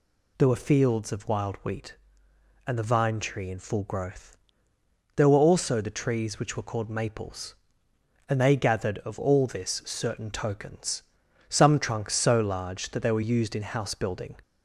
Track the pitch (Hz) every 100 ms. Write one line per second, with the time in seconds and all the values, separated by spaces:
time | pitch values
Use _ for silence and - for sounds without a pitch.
0 | _ _ _ - 135 120 - 143 135 113
1 | 107 107 - 104 101 98 - 98 - -
2 | _ _ _ _ _ _ - 117 107 117
3 | 113 110 - 107 92 92 - 110 98 98
4 | 92 - - _ _ _ _ _ _ _
5 | _ - 143 139 156 180 - 120 104 -
6 | - 117 110 - 113 - - 117 110 113
7 | 110 107 - - - _ _ _ _ _
8 | _ _ - 135 131 139 123 113 113 104
9 | 120 - 127 143 127 95 90 - - -
10 | 120 - 110 - 110 98 - - - -
11 | _ _ _ _ _ - 147 147 - 110
12 | 101 - - 117 104 92 90 95 - 123
13 | 113 110 110 117 110 110 101 120 98 -
14 | 104 92 - - _ _